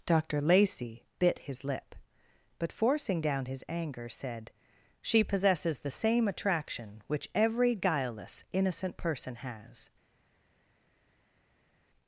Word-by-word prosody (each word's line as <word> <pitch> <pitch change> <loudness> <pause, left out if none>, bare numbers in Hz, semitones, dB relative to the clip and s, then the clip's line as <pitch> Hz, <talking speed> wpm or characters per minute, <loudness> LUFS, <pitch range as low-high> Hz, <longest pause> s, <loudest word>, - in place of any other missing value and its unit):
Doctor 160 -3 +2
Lacey 150 - +3 0.2
bit 180 -1 +3
his 135 -1 -6
lip, 135 -1 -5 0.6
but 165 - -3
forcing 230 - +1
down 140 -4 0
his 130 0 -5
anger 145 -8 -5
said, 115 -1 -3 0.5
"She 225 -1 +5
possesses 185 -7 +2
the 140 - -3
same 225 - +3
attraction 155 - -2
which 150 -1 -3
every 235 +3 +3
guileless, 140 - -2
innocent 190 -1 +1
person 135 -7 -3
has." 115 -2 -4
155 Hz, 110 wpm, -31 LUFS, 130-190 Hz, 0.6 s, She